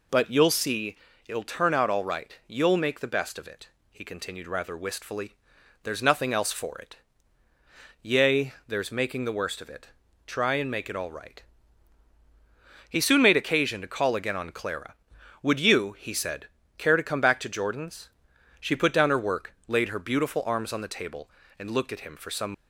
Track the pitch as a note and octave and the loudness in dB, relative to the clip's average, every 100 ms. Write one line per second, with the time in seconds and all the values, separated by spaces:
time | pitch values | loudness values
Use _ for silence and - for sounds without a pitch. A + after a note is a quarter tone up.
0 | _ B2+ A#2 B2+ D#3+ - C#3+ A2+ G#2+ - | _ 2 4 6 6 4 0 -2 -6 -12
1 | _ _ - A2+ G#2+ - E3+ D3 A#2 G2+ | _ _ -8 -8 -8 0 2 4 2 2
2 | F#2+ E2 - - _ A2+ E3+ F3+ D3+ - | 0 -6 -8 -20 _ 2 4 4 2 -4
3 | B2+ G#2+ E2+ - - - - _ _ - | -4 -2 -4 -8 -14 -18 -20 _ _ -18
4 | G2 F2+ - F#2 E2+ F#2 F2 E2+ F#2+ - | -14 -12 -10 -10 -4 -4 -4 -6 -6 -6
5 | - G#2 G#2 _ _ _ _ _ G#2+ G2+ | -8 -8 -8 _ _ _ _ _ -8 0
6 | C3 D3+ B2+ A2 G#2 - E2 - - - | 2 2 0 0 -2 -4 -8 -10 -18 -20
7 | _ _ _ _ _ _ _ - - _ | _ _ _ _ _ _ _ -20 -20 _
8 | G#2+ B2+ C3+ C#3 C3+ - - G#2+ F#2+ A#2 | 2 4 6 4 0 -8 -6 -4 -4 -2
9 | B2+ C3 A#2+ G#2 F#2+ - - C#2+ - _ | -2 -2 -2 -2 -2 -4 -12 -16 -18 _
10 | _ _ - - B2 C#3 C#3 A2+ G2+ G2 | _ _ -10 -2 0 0 -2 -4 -6 -6
11 | F2 D#2 C#2+ - - _ _ _ _ _ | -6 -10 -14 -20 -20 _ _ _ _ _
12 | _ _ _ _ _ _ - - - E3 | _ _ _ _ _ _ -20 -20 -4 -2
13 | D#3 C#4 A#3 D#3 - D#3+ C#3 G#2+ F#2 - | 4 8 8 6 2 0 0 -4 -10 0
14 | C#3 A2+ G#2 G2 E2+ - G2+ D#2 - - | 2 2 -2 -4 -6 -8 -6 -6 -10 -20
15 | _ - - - C#3 C#3+ F#3+ D#3+ G2+ - | _ -20 -20 -4 0 4 6 4 2 -8
16 | - G#2 - D2 - _ _ - D#3 D#3+ | -6 -4 -4 -8 -12 _ _ -4 2 2
17 | D3+ D3 B2+ B2+ A#2+ G#2 G2+ A#2+ E3 - | 0 2 2 2 -4 -4 -4 -4 -10 -14
18 | - _ _ _ _ _ - C3+ E3 D#3+ | -20 _ _ _ _ _ -2 2 4 4
19 | D3+ C3+ G#2 F2+ - _ - A#2 A2 G#2 | 4 2 0 -2 -6 _ -2 0 0 -4
20 | F2+ C3 D3+ - - A2+ A2 A2 G#2 - | -2 0 0 -2 -2 -2 -2 -8 -8 -8
21 | F2 D2 D2 _ _ _ G2+ A#2+ B2+ B2+ | -10 -10 -14 _ _ _ -2 -2 -2 -8
22 | - - G2 - G#2 G2+ | -12 -14 -10 -6 -6 -6